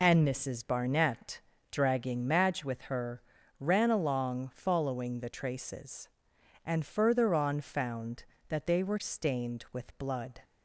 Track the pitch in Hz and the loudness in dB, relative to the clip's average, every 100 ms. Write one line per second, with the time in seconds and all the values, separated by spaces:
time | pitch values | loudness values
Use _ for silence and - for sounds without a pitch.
0 | 180 170 147 131 139 117 - 123 123 147 | 8 8 6 2 -4 -6 -2 0 2 2
1 | 156 113 - - _ _ _ - 135 131 | 2 0 -10 -16 _ _ _ 0 2 2
2 | 131 123 123 165 190 180 143 123 - 127 | -2 -2 2 2 2 0 -6 -6 -4 -4
3 | 120 120 _ _ _ _ 139 190 233 220 | -4 -8 _ _ _ _ 2 4 4 2
4 | 156 135 127 127 131 - - 175 147 123 | 2 0 0 -2 -6 -6 0 0 0 -2
5 | 123 120 120 - 131 131 - - 80 - | -4 -4 -6 -6 -6 -6 -8 -12 -12 -16
6 | - _ _ _ _ - - 165 151 - | -18 _ _ _ _ -14 -4 -2 -2 2
7 | 220 240 226 160 143 147 - 151 123 117 | 2 4 4 2 2 -2 -4 -4 -2 -4
8 | 113 120 - _ _ 156 - 175 190 208 | -6 -10 -14 _ _ -4 0 0 0 -4
9 | - - 151 123 120 120 - 127 - - | -6 -4 -2 0 -4 -6 -8 -10 -10 -8
10 | 135 127 117 - - _ | -4 -4 -6 -14 -20 _